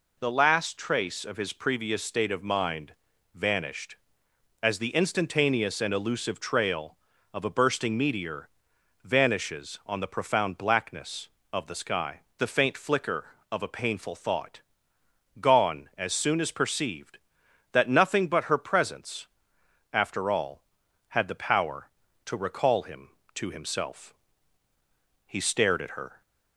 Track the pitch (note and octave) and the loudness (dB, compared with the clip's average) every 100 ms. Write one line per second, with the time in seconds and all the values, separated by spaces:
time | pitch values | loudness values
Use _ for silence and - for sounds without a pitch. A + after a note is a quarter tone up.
0 | _ _ B2 B2+ D3 D#3+ - - - C#3+ | _ _ -2 4 6 4 0 -10 -2 0
1 | F2+ - - G2+ G2 - C3+ B2+ A2 G#2+ | 0 -6 -10 -6 -6 -4 -2 -2 -2 -2
2 | - A#2 G#2+ F#2+ G2+ G2 F2+ D#2+ D2 - | -2 0 0 -2 0 0 0 -4 -10 -20
3 | _ _ _ F2 G2+ G2 D2 - - - | _ _ _ -2 0 0 -2 -10 -14 -18
4 | _ _ _ _ _ _ A2+ G2+ A#2 D#3 | _ _ _ _ _ _ 0 0 0 0
5 | F#3 - E3 D3+ C#3+ B2+ G2+ - G#2+ G2+ | 2 0 0 2 4 2 0 0 0 0
6 | G#2+ A#2+ - G2+ - B2+ G2+ E2 D#2 _ | 0 -2 -4 -6 0 2 2 -2 -6 _
7 | _ _ _ G2+ G2 G#2 B2+ - A#2+ A2 | _ _ _ -6 -4 2 2 2 -2 0
8 | C#3+ A2 E2+ D2 - _ _ _ _ _ | -2 -2 -8 -10 -14 _ _ _ _ _
9 | F#2 C3 C3+ G2 - D2+ C#2+ - - G2+ | 0 4 4 2 -2 -8 -10 -14 -6 -6
10 | F#2+ - F#2+ A2 G2+ F2+ G2+ A2 - E2 | -4 -6 -2 0 0 -2 2 2 0 -14
11 | C#2 - - _ _ G2 D#2+ F2 - F#2+ | -12 -12 -14 _ _ -8 -6 -12 -4 -4
12 | D2+ D#2 _ _ A#2+ - C3+ - - - | -4 -10 _ _ -2 2 2 0 -2 -2
13 | - E2 - _ _ G#2+ G2 - A#2+ G2+ | 0 -6 -8 _ _ -6 -6 -4 -4 -4
14 | - - - F2 - - _ _ _ _ | -8 -8 -4 -4 -6 -20 _ _ _ _
15 | _ _ _ - F#2+ B2+ F#2 D2+ C#2+ - | _ _ _ 0 6 6 6 -2 -12 -8
16 | F#2 - D3 E3 D#3+ - - - C#3 D#2 | -4 0 0 0 -2 -2 -2 -2 -4 -6
17 | C#2+ - _ _ _ _ _ B2 A#2 C3+ | -14 -20 _ _ _ _ _ 2 6 4
18 | F#3 G3+ F3+ E3 - D3+ - F#3+ C3+ C#2+ | 6 2 2 0 2 0 2 2 2 -6
19 | - - - _ _ _ _ _ _ A2 | -12 -14 -16 _ _ _ _ _ _ 0
20 | G2+ G#2 G2 F#2+ C#2 D2 _ _ _ _ | 0 0 0 0 -2 -12 _ _ _ _
21 | _ A#2+ F#2 - - G#2+ E2 C#2+ - _ | _ -2 -2 -6 2 2 2 -6 -14 _
22 | _ _ - A2+ F#2 - C#3 A2 - C#2 | _ _ -10 -6 -6 2 2 2 -2 -16
23 | C#2 _ _ - G2 E2 D2+ - C#2+ - | -18 _ _ -8 -6 -6 -6 -6 -6 -10
24 | - _ _ _ _ _ _ _ _ _ | -20 _ _ _ _ _ _ _ _ _
25 | _ _ _ G2+ - - G#2 E2 C#2 - | _ _ _ -4 -2 4 4 4 -2 -10
26 | C2+ - _ _ _ | -12 -16 _ _ _